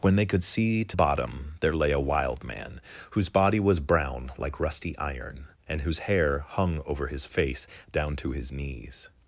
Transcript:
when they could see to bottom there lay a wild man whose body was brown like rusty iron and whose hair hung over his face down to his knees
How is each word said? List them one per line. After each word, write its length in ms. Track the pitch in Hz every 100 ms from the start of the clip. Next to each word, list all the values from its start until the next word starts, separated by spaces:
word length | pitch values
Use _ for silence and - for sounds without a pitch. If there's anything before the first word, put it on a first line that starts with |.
when 140 | 98
they 100 | 98
could 180 | 104 95
see 400 | - - 113 113
to 120 | 113
bottom 600 | 87 78 69 60 62 71 -
there 160 | 80 80
lay 160 | 73
a 80 | 71
wild 440 | 69 71 65 60
man 380 | 62 52 - 58 - - -
whose 180 | 107 95
body 300 | 95 95 107
was 200 | 98 87
brown 520 | 71 85 71 64 64 -
like 240 | 76 -
rusty 380 | 78 - 87 -
iron 480 | 73 64 - 69 71 _ -
and 140 | 78
whose 280 | 76 78 -
hair 380 | 98 76 71 73
hung 340 | - 92 80 71
over 220 | 73 67
his 180 | 71 -
face 420 | - 73 - - - -
down 240 | 78 76 71
to 160 | 69
his 180 | 67 62
knees 600 | 69 69 62 60 - - _